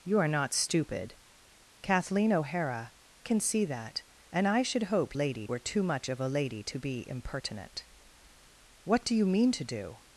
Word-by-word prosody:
"You 205 +4 +3
are 195 - +4
not 145 -4 +1
stupid, 165 -4 +1 0.7
Kathleen 195 +3 +3
O'Hara 145 -8 -1 0.3
can 230 -3 +1
see 220 0 +3
that 115 - -6 0.3
and 180 +3 +3
I 230 +6 +4
should 250 -2 0
hope 210 -8 0
lady 135 -6 -2
were 120 +2 -4
too 205 - 0
much 160 -8 -1
of 130 0 -4
a 130 - -1
lady 130 -6 -2
to 140 - -5
be 130 -4 -6
impertinent. 125 -6 -8 1.0
What 235 +5 +3
do 235 - +2
you 215 -2 +5
mean 220 +7 +5
to - - -3
do?" - - -8
160 Hz, 170 wpm, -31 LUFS, 130-210 Hz, 1.0 s, you